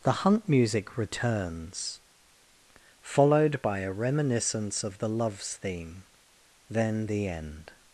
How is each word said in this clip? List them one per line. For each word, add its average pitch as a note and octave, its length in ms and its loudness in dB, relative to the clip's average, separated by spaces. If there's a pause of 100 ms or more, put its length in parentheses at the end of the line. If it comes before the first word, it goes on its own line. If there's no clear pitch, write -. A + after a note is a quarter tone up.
The C3+ 80 4
hunt G#3 380 2
music A2 480 2
returns, F#2+ 1000 -4 (1000)
followed D3 600 4
by G2+ 180 -2
a F#2+ 120 -4
reminiscence A#2 920 -2
of G2 140 -6
the A2+ 120 -4
loves A2 480 -4
theme; F2 480 -10 (640)
then A2 360 0
the G#2 240 -2
end. D#2+ 460 -8 (200)